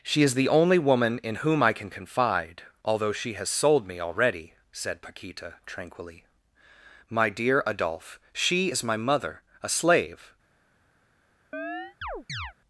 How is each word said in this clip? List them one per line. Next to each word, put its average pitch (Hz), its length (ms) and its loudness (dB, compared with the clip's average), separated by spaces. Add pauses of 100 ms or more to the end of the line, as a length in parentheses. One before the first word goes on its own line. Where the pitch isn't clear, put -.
"She 151 200 2
is 135 100 4
the 131 160 2
only 175 300 6
woman 123 400 4
in 113 180 -6
whom 156 240 2
I 113 120 6
can 104 160 -10
confide, 92 720 -2 (200)
although 107 280 0
she 110 220 -6
has 95 160 -8
sold 147 360 2
me 90 140 -10
already," 87 560 -2 (160)
said - 320 -8
Paquita, - 540 -14 (100)
tranquilly. 87 580 -14 (840)
"My 110 220 2
dear 120 380 2
Adolphe, 90 520 -4 (140)
she 180 360 0
is 127 180 -2
my 113 100 0
mother, 113 480 -2 (180)
a 107 80 -8
slave 131 640 2 (2250)